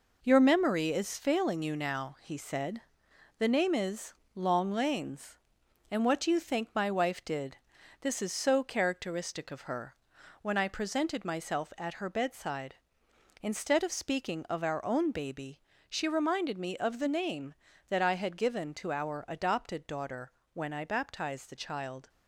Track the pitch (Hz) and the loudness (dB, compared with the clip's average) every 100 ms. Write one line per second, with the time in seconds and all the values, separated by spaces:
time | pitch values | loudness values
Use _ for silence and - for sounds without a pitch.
0 | _ _ 247 269 262 339 349 175 160 156 | _ _ 6 10 10 8 6 4 2 0
1 | 196 - 285 330 359 165 156 151 147 135 | -2 -2 2 2 2 0 -2 -2 -2 -2
2 | 135 139 - 147 - 139 143 226 _ _ | -4 -10 -10 -10 -4 -4 -4 -6 _ _
3 | _ - - _ 226 262 370 285 190 214 | _ -20 -20 _ 2 4 4 2 0 -4
4 | - - _ - 185 180 190 208 277 247 | -12 -18 _ -2 2 4 2 0 0 0
5 | 135 139 - - _ _ _ _ _ 208 | -4 -10 -14 -20 _ _ _ _ _ 2
6 | 233 294 - 339 - 233 220 214 202 190 | 4 4 4 2 2 -2 0 0 0 4
7 | 175 180 - 151 135 - _ - - - | 2 0 -4 -4 -4 -10 _ -20 -20 -6
8 | 277 - 190 - 277 269 262 233 180 180 | -4 -2 -4 0 2 2 2 0 0 0
9 | 185 170 175 - - 139 - 127 120 _ | -4 -4 -4 -8 -10 -12 -6 -6 -6 _
10 | _ - - - 208 202 190 - 202 262 | _ -20 -20 -10 -2 0 0 -2 -2 0
11 | 320 262 190 165 - 147 156 - 170 - | -2 -2 -4 -4 -2 -2 -2 -8 -8 -6
12 | 190 214 254 - 165 139 135 - _ _ | -4 -2 -2 -4 -6 -6 -8 -14 _ _
13 | _ _ _ - 214 214 - 302 349 - | _ _ _ -8 -6 -6 2 2 2 -4
14 | - 269 - 160 - 165 165 156 175 254 | -2 -2 -2 -8 -4 -2 0 0 0 2
15 | 339 165 139 135 135 139 _ _ _ - | 2 0 -6 -8 -12 -14 _ _ _ -4
16 | 311 311 302 381 320 190 180 - 226 240 | 0 2 2 0 0 -2 -4 -2 -2 0
17 | 285 311 370 156 139 - _ - _ 190 | 0 0 0 -4 -8 -12 _ -20 _ 2
18 | 185 180 196 175 233 233 151 147 185 143 | 2 2 -2 0 0 0 -6 -6 -2 -2
19 | 151 147 - 160 185 233 - 160 - 147 | -2 -4 -6 -2 0 0 -2 -10 -6 -6
20 | 139 127 127 _ _ 175 151 147 160 220 | -6 -8 -10 _ _ -6 -4 -4 -2 -4
21 | 269 - 156 135 - - - 147 135 131 | -4 -6 -4 -6 -10 -14 -8 -6 -6 -10
22 | - _ | -16 _